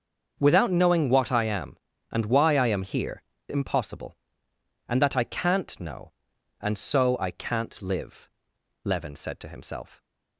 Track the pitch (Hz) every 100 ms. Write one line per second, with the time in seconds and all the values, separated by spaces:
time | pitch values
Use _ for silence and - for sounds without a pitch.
0 | _ _ _ _ 143 170 226 175 180 175
1 | 139 131 123 123 113 101 69 - _ _
2 | _ 113 107 131 156 143 123 98 95 135
3 | 76 - _ _ - 139 131 131 - -
4 | 57 _ _ _ _ _ _ _ - 123
5 | 139 131 120 - 175 190 - - 82 53
6 | 50 _ _ _ _ _ 107 107 - 139
7 | 127 127 92 - - 117 117 - 95 92
8 | 60 - - _ _ _ _ _ 101 92
9 | 78 71 - 73 82 71 - 65 60 -
10 | _ _ _